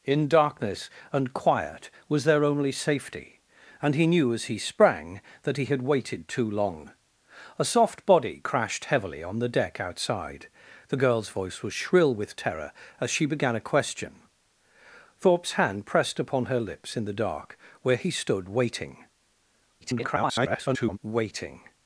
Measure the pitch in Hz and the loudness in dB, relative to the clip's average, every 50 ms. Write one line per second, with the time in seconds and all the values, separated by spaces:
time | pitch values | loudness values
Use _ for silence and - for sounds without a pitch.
0 | _ - 139 151 151 139 160 160 147 147 - - 127 104 92 - - - - - | _ 2 2 2 4 6 6 6 6 4 0 -4 -4 -4 -4 -6 -8 -14 -16 -20
1 | - - - 139 135 127 - - - 175 143 113 80 73 80 - - - _ - | -10 -2 -2 -2 -2 -2 -4 0 2 2 2 2 0 -4 -10 -14 -18 -20 _ -20
2 | _ _ 147 147 117 160 156 147 147 147 143 147 143 139 135 - - 160 147 135 | _ _ -2 0 4 4 4 4 4 2 2 0 0 -2 -2 -2 0 0 0 -2
3 | - - - 76 65 - - _ _ _ _ - - - - - - 147 135 156 | -4 -8 -14 -14 -14 -16 -20 _ _ _ _ -20 -20 -20 -12 -2 -2 0 2 4
4 | 165 160 175 175 143 120 117 110 - - 113 101 - - - - 214 180 110 80 | 4 6 6 4 4 4 0 -2 -4 -6 -6 -4 -4 -8 4 6 6 6 6 0
5 | 76 85 92 107 _ - - - _ 147 131 143 135 - 143 131 123 131 147 135 | -8 -12 -14 -14 _ -20 -20 -8 _ -4 -4 -2 -2 -2 -2 -2 2 0 0 0
6 | 110 - - 87 80 - - - 117 107 104 104 104 98 85 78 73 - - _ | 0 -4 -10 -10 -10 -8 -2 -2 -2 0 0 0 0 -2 -2 -8 -14 -18 -20 _
7 | _ _ _ _ _ _ - - - - - - 151 - - 240 226 - - - | _ _ _ _ _ _ -20 -20 -20 -18 -4 -2 -2 2 4 4 4 4 0 -8
8 | _ - 190 160 123 98 71 71 _ - - 127 113 - - - - - 151 127 | _ 6 6 6 6 0 -8 -6 _ -2 0 0 0 -2 -4 -8 -2 0 0 0
9 | 98 87 71 73 82 87 101 113 120 123 120 139 107 90 - - 101 90 85 - | 0 -2 -8 -8 -8 -6 -4 -2 -2 0 0 0 -2 -2 -4 -8 -8 -8 -6 -6
10 | - - 120 98 80 71 71 67 - - _ - - - - - - _ - 131 | -4 -4 -4 -4 -4 -8 -10 -14 -18 -20 _ -20 -20 -20 -20 -20 -8 _ -2 2
11 | 131 127 117 113 104 - - 98 95 90 - - - 107 - - - - - 180 | 4 4 4 2 -2 -4 -4 -4 -4 -4 -6 -8 -8 -6 -6 -6 -2 4 6 6
12 | 165 143 120 101 104 - - - - 113 85 78 76 73 _ - - - - - | 6 6 2 0 -4 -8 -8 -6 -4 -4 -4 -4 -10 -10 _ -18 -20 -20 -8 -6
13 | 139 120 - - 160 139 156 143 143 127 117 110 - - - 143 120 - - - | -4 -4 0 0 0 0 0 0 0 0 0 -2 -2 2 2 2 2 0 -8 -10
14 | 104 - - - _ _ _ _ _ _ _ _ _ _ _ _ - - - - | -10 -12 -12 -20 _ _ _ _ _ _ _ _ _ _ _ _ -20 -20 -20 -20
15 | - - _ _ - 190 175 175 175 - - - 180 120 98 104 101 - - 170 | -20 -20 _ _ 4 6 6 6 2 -2 2 2 2 2 2 -4 -8 2 2 2
16 | 139 - - - 135 - - 131 120 - 131 120 113 92 - - - - - 127 | 2 2 -2 -4 -4 -2 0 -2 0 0 0 -2 -2 -4 -8 -10 -12 -8 -6 -6
17 | 107 104 101 104 110 92 76 73 - _ - _ - - - - - 127 127 117 | -4 -4 -2 -2 -2 -2 -2 -6 -10 _ -20 _ -20 -20 -20 -4 0 2 2 2
18 | - 185 - - - - 120 95 90 95 98 123 127 117 - - - 69 - - | 2 -2 -2 -2 -2 0 -2 -2 -2 -2 0 0 0 0 -2 -6 -10 -10 -12 -18
19 | - _ _ _ _ _ _ _ _ _ _ _ _ _ _ _ - - 127 120 | -20 _ _ _ _ _ _ _ _ _ _ _ _ _ _ _ -6 -4 -4 -2
20 | 117 - - - - 139 - 113 127 - - - - 139 131 - 123 107 90 - | -2 -2 0 0 0 0 2 0 0 0 0 -2 0 -2 0 0 0 -2 -2 -4
21 | - 107 110 117 113 98 - - 87 76 67 - - - _ _ _ | -8 -2 -2 -2 -2 -2 -6 -8 -10 -10 -12 -16 -20 -20 _ _ _